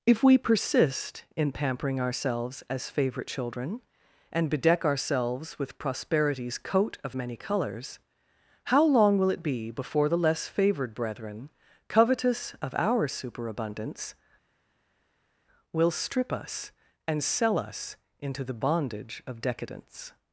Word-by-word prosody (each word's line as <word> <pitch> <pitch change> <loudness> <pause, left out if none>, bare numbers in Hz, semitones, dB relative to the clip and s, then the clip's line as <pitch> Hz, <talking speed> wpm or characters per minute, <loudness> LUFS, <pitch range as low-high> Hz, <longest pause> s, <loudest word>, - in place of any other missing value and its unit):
If 240 0 +6
we 260 -1 +10
persist 195 - +2
in 150 -3 +1
pampering 135 -1 -2
ourselves 125 0 -2
as 130 -1 -3
favorite 135 -3 -1
children, 130 - -5 0.5
and 165 -1 +1
bedeck 165 +4 +4
ourselves 140 -1 -1
with 140 -2 -5
prosperity's 135 -2 -1
coat 195 +3 0
of 135 -1 -7
many 125 -2 -5
colors, 145 - -4 0.7
how 275 +3 +6
long 225 -10 +6
will 190 0 +3
it 180 - -2
be 120 -8 -3
before 145 +5 0
the 170 +3 +2
less 160 -1 +2
favored 195 - +1
brethren, 110 +2 -6 0.4
covetous 245 +2 +3
of 130 - -5
our 220 - +2
superabundance, 115 -4 -6 1.6
will 165 +1 +4
strip 255 - -2
us - - -5 0.3
and 150 -3 0
sell 225 - +3
us - - -6 0.2
into 135 -1 -5
the 130 0 -6
bondage 125 -4 -2
of 120 -3 -9
decadence? 125 -1 -7
140 Hz, 125 wpm, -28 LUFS, 125-175 Hz, 1.6 s, we